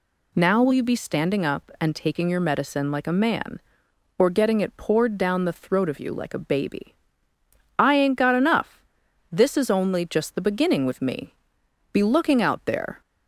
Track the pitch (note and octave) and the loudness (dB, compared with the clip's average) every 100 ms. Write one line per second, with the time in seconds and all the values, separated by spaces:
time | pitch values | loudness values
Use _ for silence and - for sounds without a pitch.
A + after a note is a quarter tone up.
0 | _ _ _ - E3+ G#3+ B3+ C4 A#3+ A#3+ | _ _ _ 0 2 4 4 2 0 -2
1 | - D3 E3 G#3 D#3+ C#3+ _ - D#3 D#3 | -2 -2 -2 0 -2 -4 _ -4 -4 -2
2 | D#3+ D3+ F3 F3+ E3+ C#3+ C#3+ C#3+ C#3+ D3 | -4 -2 -2 0 0 -2 -4 -4 -4 -4
3 | D#3+ F3+ A3+ F#3+ - - _ _ _ _ | -2 -2 0 -2 -8 -12 _ _ _ _
4 | _ - F3+ F3+ A3 A3 F#3 - - G#3+ | _ 0 2 4 2 2 -2 -6 0 2
5 | A#3+ G3 F#3 F#3 F3+ - - F#3+ F3+ C#3 | 2 0 0 0 -2 -4 -2 -2 0 -4
6 | C3+ - - - - C#3 - - - _ | -8 -8 -8 -10 -2 -2 -2 -10 -16 _
7 | _ _ _ _ _ _ _ - B3 C#4+ | _ _ _ _ _ _ _ 0 4 4
8 | C#4 C4 B3+ B3 C#4+ - - _ _ _ | 2 2 2 4 2 0 -2 _ _ _
9 | _ _ _ E3+ C4+ D4+ B3+ F#3+ F#3+ F#3 | _ _ _ 2 2 2 0 0 0 -2
10 | E3+ D#3 - - F#3 G#3 E4 G3+ C3 - | -2 -4 -4 -4 -4 0 0 2 0 -2
11 | C3 A#2 - _ _ _ _ _ _ G3+ | -4 -4 -12 _ _ _ _ _ _ 0
12 | G#3 D4+ D#4 C4 E3+ - - - G1+ - | 2 2 2 2 2 0 -4 -4 -6 -12
13 | _ _ | _ _